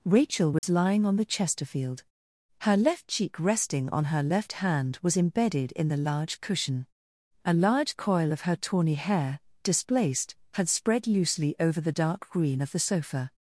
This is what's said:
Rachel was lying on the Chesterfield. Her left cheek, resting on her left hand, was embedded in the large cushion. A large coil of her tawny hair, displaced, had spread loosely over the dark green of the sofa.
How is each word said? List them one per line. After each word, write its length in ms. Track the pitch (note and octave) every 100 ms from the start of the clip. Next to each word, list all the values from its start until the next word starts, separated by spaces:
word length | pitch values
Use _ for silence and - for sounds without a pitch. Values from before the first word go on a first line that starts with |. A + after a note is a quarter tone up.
Rachel 480 | F3 G#3 D4 - D#3+
was 200 | D#3 -
lying 360 | F3 F#3 G#3
on 120 | G#3 G3
the 80 |
Chesterfield. 800 | A3 - F3 - C#3 C#3 C3 B2+ _ _ _ _ _ _
Her 180 | G#3+ G3+
left 320 | C4 F4 -
cheek, 280 | - F3+ -
resting 520 | E3+ G#3+ - C#3 C3
on 160 | -
her 180 | D3 D#3
left 300 | C#3+ F#3+ -
hand, 440 | - F#3+ D3 C3 B2+
was 140 | F3+ F#3
embedded 560 | F3 A#3 A#3 C#3 C3
in 160 | - D#3
the 80 | C#3+
large 420 | D3 D3 D#3+ -
cushion. 480 | - E3 - B2+ B2+ _ _ _ _ _
A 80 | -
large 440 | E3+ F#3+ C4 D4+ -
coil 340 | - F3+ D#3+
of 120 | D3+
her 120 | F3+
tawny 400 | E3+ - F#3 D#3+
hair, 460 | D3 D#3+ G3 C3+ C#3 - -
displaced, 720 | G3 F3 - B3+ F3 C3 - - -
had 160 | - F3
spread 360 | - - A#3
loosely 520 | A3+ G3+ E3+ - D3 -
over 220 | E3 D#3+
the 100 | D#3+
dark 400 | D#3 D#3+ F#3 -
green 320 | F#3 D3+ C3
of 120 | C#3+
the 60 | F3
sofa. 520 | - F#3 D3 C#3 C3 _ _